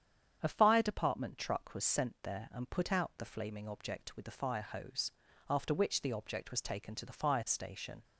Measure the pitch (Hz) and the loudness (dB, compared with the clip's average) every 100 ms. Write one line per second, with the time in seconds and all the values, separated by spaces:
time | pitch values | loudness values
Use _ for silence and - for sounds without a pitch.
0 | _ _ _ _ 156 - 214 226 220 - | _ _ _ _ -4 8 8 10 4 2
1 | 151 - - - - 113 - 101 - - | 0 2 -4 -4 -2 -2 -2 -4 0 2
2 | 123 - - 98 - 113 123 - 175 190 | 0 -4 -6 -6 -6 -8 -4 -2 0 0
3 | 165 - 113 - 107 104 107 104 - 98 | -2 -6 -10 -6 -6 -6 -8 -6 -6 -6
4 | - - 110 - 131 113 107 - - - | -8 -12 -12 -4 -2 -2 -4 -8 -6 -6
5 | - _ _ - - 143 - 156 202 - | -6 _ _ -20 0 0 2 2 2 2
6 | 135 110 - 104 - - - 101 - 110 | 0 -2 -2 -6 -2 -4 -2 -4 -4 -8
7 | - - 151 131 113 - 95 98 - 107 | -10 -2 2 2 0 -4 -4 -8 -10 -10
8 | - | -16